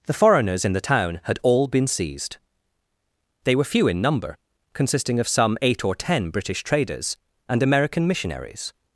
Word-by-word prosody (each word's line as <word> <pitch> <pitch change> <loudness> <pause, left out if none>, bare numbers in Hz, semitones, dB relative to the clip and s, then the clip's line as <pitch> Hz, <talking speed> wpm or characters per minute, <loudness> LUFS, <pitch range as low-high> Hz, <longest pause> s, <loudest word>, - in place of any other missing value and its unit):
The 155 - -1
foreigners 130 - +4
in 100 - +1
the 95 - -2
town 85 -2 0
had - - -3
all 125 +2 +4
been 130 0 +1
seized. 70 - -4 1.1
They 130 - +3
were 145 - +3
few 230 +7 +2
in 90 - -1
number, - - -1 0.4
consisting 130 -3 0
of 120 - -1
some 115 -2 +2
eight 125 -2 +1
or 95 -1 -1
ten 145 - -2
British 80 - -5
traders - - -2 0.3
and 125 0 0
American 140 +5 +2
missionaries. 125 - -5
125 Hz, 170 wpm, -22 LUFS, 95-140 Hz, 1.1 s, foreigners